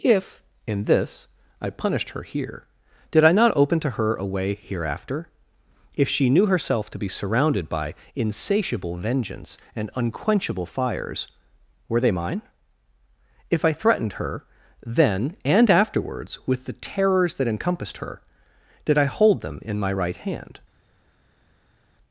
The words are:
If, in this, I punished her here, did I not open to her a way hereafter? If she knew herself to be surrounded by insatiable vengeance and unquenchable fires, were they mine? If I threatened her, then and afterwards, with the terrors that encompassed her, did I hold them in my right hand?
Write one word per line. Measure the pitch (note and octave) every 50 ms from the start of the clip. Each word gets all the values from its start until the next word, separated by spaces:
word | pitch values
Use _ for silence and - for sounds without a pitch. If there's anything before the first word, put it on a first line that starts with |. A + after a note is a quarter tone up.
If, | - C4+ A3 F#3+ - - - - _ _ _ _ _
in | - G#2+ G2+ G#2
this, | D#3 D3+ G2 G#2 - - - - _ _ _ _ _ _ _
I | - G2+
punished | - - - G3+ E3+ A#2+ - -
her | - - -
here, | - - D3 C3 - - - - _ _ _ _ _ _ _ _ _
did | - D#3 D3+
I | D#3+
not | F3 G3+ A#3 A#3 -
open | C#3 C#3+ C#3+ E3+ D#3+
to | D#3 C#3+
her | A2 - A2 G#2+ A2
a | - G2+
way | G2 F#2+ F#2+ F#2+ G2 G2+
hereafter? | - - - G2+ F2 E2 D2+ D2 - - - B2+ D#3 E3+ _ _ _ _ _ _ _ _ _ _ _ _ _ -
If | - C#3 -
she | - - C#3 B2
knew | C3 E3 G#3+
herself | F#3+ F#3+ E3+ - - C3 A2 G#2 -
to | - G#2
be | G#2 F#2+
surrounded | - - - F#2+ G#2+ A#2+ C#3+ D#3 C3 G2+ E2 -
by | - D#2 D2+ D2 - - - - _
insatiable | C#3 A#2 A2 G#2 - - - F#3+ G#3+ G3 - - G2 - E2+ F2
vengeance | F2 F2+ A2 B2+ C3+ A2+ - - G#1 - - - - - - _
and | A2+ G#2+ - -
unquenchable | B2+ A#2 A#2 - - - - G#3+ G3+ - - G#2 F#2 F2
fires, | - - C3 B2+ B2 F#2+ C2+ G1+ G1+ - - - - _ _ _ _ _ _ _ _ _ _ _
were | _ A2+ A#2
they | B2 A#2
mine? | F#2 F2 E2+ F2+ C#3+ A3 - _ _ _ _ _ _ _ _ _ _ _ _ _ _ _ _ _ _ _ _ _
If | E3 D#3+ -
I | D#3+ D#3
threatened | - - A3 - - - G#2 -
her, | - E2 C#2+ D#2+ D3 _ _ _ _ _ _ _ _ -
then | A#2 A#2 E3 D3+ A2 G2 F#2 A2+ D3+ F3 _ _
and | C3+ D#3 G#3 A#3+ G#3+
afterwards, | F3+ F3+ G#3 - - A2 E2 - C2+ B1 - - - - -
with | - C3 B2+ -
the | - A#2+
terrors | _ - - - G3 F#3+ G3 F#3+ F#3 F3+ E3 -
that | - C3
encompassed | A#2 G#2+ G#2 - F3+ F3+ - - - -
her, | - - - - - _ _ _ _ _ _ _ _ _ _ _ _ _
did | - D3
I | D3+ C#3+
hold | C#3 - - G#3+ A3 F3+ G#2+
them | - E2 D2+ -
in | - G#2 G2+ G#2
my | G2+ F#2+
right | G2 G2 F2+ F2 F2+
hand? | - - G3+ D#3+ - - - - - - _ _ _ _ _ _ _ _ _ _ _ _ _ _ _ _ _ _ _ _ _ _ _ _ _ _ _ _ _